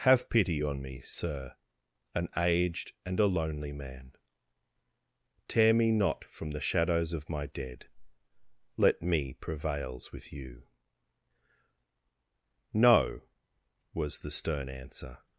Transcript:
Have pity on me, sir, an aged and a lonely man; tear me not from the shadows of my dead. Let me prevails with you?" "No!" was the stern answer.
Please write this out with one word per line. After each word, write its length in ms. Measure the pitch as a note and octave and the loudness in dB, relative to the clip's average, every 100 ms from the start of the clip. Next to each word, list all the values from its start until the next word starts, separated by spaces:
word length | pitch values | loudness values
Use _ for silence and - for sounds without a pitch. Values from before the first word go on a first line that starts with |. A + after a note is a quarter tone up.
Have 300 | C3 C3 - | 6 4 4
pity 320 | A#2 F2+ D2+ | 2 2 2
on 180 | D2 C#2 | 0 -2
me, 220 | C2+ C2 | -4 -8
sir, 520 | - - E2+ D2 C2 - _ _ _ _ _ | -8 -4 -4 -4 -8 -14 _ _ _ _ _
an 160 | E2+ E2+ | -4 -2
aged 600 | - F2 F2 F2+ E2+ - _ | 0 2 4 2 -2 -12 _
and 160 | F2+ F#2 | -4 2
a 60 | G2+ | 2
lonely 480 | F2+ D#2+ D2+ D2 | 2 0 -2 -6
man; 400 | C#2+ C2+ C2 C2 _ _ _ _ _ _ _ _ _ _ _ _ _ - | -6 -8 -10 -14 _ _ _ _ _ _ _ _ _ _ _ _ _ -2
tear 280 | A2+ A2 | 4 4
me 180 | A2+ A2+ | 6 4
not 320 | A2 F#2 - | 4 2 0
from 280 | - - D#2 | -10 -8 -6
the 80 | D2 | -4
shadows 500 | - F2+ E2 E2+ E2 | 0 0 2 2 0
of 160 | E2 - | -4 -4
my 180 | D2+ D2 | -6 -4
dead. 420 | - C2 B1+ - - - - _ - - - - - | -6 -8 -10 -18 -18 -18 -20 _ -20 -20 -20 -16 2
Let 240 | G2 - | 2 2
me 320 | F2 E2 C#2 | 0 0 0
prevails 760 | - - D#2 D#2 D2 C2 B1+ - | -8 -6 -4 -2 -2 -4 -8 -10
with 220 | C2+ - | -12 -10
you?" 360 | C#2+ C2 A#1+ - _ _ _ _ _ _ _ _ _ _ _ _ _ _ _ _ _ _ _ _ | -10 -10 -12 -20 _ _ _ _ _ _ _ _ _ _ _ _ _ _ _ _ _ _ _ _
"No!" 520 | G#2+ B2 G#2 B1 A#1 _ _ _ _ _ _ _ | 4 8 6 4 -6 _ _ _ _ _ _ _
was 280 | E2+ D2+ - | -4 -2 -2
the 100 | D2+ | -4
stern 400 | - - D2 C2+ | -4 -2 -2 -4
answer. 480 | C2 C2 - B1+ A#1+ _ | -8 -10 -10 -12 -14 _